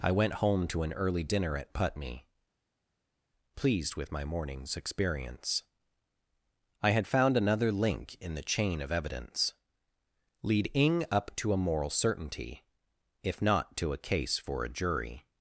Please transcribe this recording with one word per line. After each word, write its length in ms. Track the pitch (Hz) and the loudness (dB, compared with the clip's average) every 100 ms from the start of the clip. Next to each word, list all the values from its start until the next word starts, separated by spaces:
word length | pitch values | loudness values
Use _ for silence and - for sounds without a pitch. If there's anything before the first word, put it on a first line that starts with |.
I 80 | 90 | 4
went 300 | 95 110 - | 4 2 2
home 260 | 104 98 85 | 2 4 2
to 120 | 85 | 0
an 120 | 80 | -2
early 300 | - 95 90 | 0 0 0
dinner 320 | 78 101 85 | 0 0 0
at 180 | 71 - | -2 -4
Putney, 520 | - 92 73 67 62 _ _ _ _ _ _ _ _ _ _ _ _ _ - | -2 -2 -2 -8 -10 _ _ _ _ _ _ _ _ _ _ _ _ _ -2
pleased 400 | 139 101 73 - | 0 2 -2 -6
with 160 | 71 | -6
my 100 | 73 | -6
morning's 540 | 73 82 73 67 67 80 | -4 -4 -4 -8 -8 -8
experience. 840 | - - 95 73 64 64 - - _ _ _ _ _ _ _ _ _ _ _ _ | -8 -2 0 0 -6 -8 -6 -6 _ _ _ _ _ _ _ _ _ _ _ _
I 100 | 107 | 2
had 180 | 110 101 | 2 2
found 280 | 135 131 123 | 4 4 4
another 360 | 101 107 113 | 2 2 2
link 440 | 101 110 60 - - | 2 0 0 -8 -12
in 140 | 90 | -6
the 80 | 76 | -6
chain 380 | - - 104 80 | -2 0 0 0
of 120 | 71 | -2
evidence 600 | 85 73 64 58 - - _ _ _ _ _ _ _ _ _ | -2 -2 -8 -8 -4 -4 _ _ _ _ _ _ _ _ _
lead 280 | 107 107 98 | 0 2 2
ing 300 | 135 147 170 - | 2 4 2 2
up 240 | 104 - | 0 -2
to 160 | - 107 | -4 0
a 60 | 95 | 2
moral 320 | 92 78 73 | 2 2 0
certainty, 760 | - 117 104 76 - 58 - _ _ _ _ _ _ | 0 0 0 -6 -8 -10 -12 _ _ _ _ _ _
if 160 | 95 - | -6 0
not 340 | 104 98 - | 2 2 0
to 180 | - 80 | -4 -2
a 40 | 69 | -2
case 420 | - 92 60 - | -2 -2 0 -4
for 240 | - 67 | -4 -4
a 60 | 60 | -4
jury. 560 | 62 90 73 58 64 _ _ | -2 0 0 -4 -12 _ _